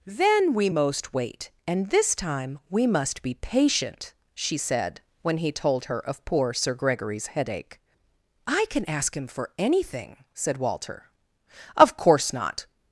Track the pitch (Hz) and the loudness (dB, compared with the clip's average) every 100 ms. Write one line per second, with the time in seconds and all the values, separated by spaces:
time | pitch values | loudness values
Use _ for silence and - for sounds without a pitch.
0 | - 208 392 427 370 214 202 160 143 139 | -14 2 4 4 4 2 2 4 2 0
1 | - 131 123 - - _ - 180 196 392 | -4 -4 -4 -8 -18 _ -2 -2 2 2
2 | 440 - 180 139 131 143 _ 196 247 170 | 2 -2 -4 -4 -6 -10 _ 0 2 2
3 | 135 - 127 123 - 247 285 - 117 - | 0 -4 -6 -6 0 4 4 2 -4 -10
4 | - _ _ - - 156 - 120 87 - | -16 _ _ -8 -4 -4 -2 -2 -2 -6
5 | _ _ 165 160 160 147 151 131 - 120 | _ _ -2 0 -2 0 0 0 -2 -6
6 | - 135 - 165 127 110 139 123 139 123 | -4 -8 -2 0 0 0 -4 0 0 0
7 | 107 107 - 156 120 95 - - _ _ | -4 -6 -6 -4 -4 -6 -10 -20 _ _
8 | _ _ _ _ - 320 427 294 190 151 | _ _ _ _ -4 -2 0 -2 -4 -4
9 | 139 156 131 - 123 - 208 370 339 131 | -4 -6 -8 -8 -8 -2 2 2 0 -10
10 | - - _ - - 131 123 90 - 101 | -12 -20 _ -6 -4 -2 -2 -4 -8 -14
11 | _ _ _ _ _ - - - 151 - | _ _ _ _ _ -20 -10 6 6 8
12 | 180 147 - 127 90 - - _ _ | 4 6 2 -4 -6 -6 -16 _ _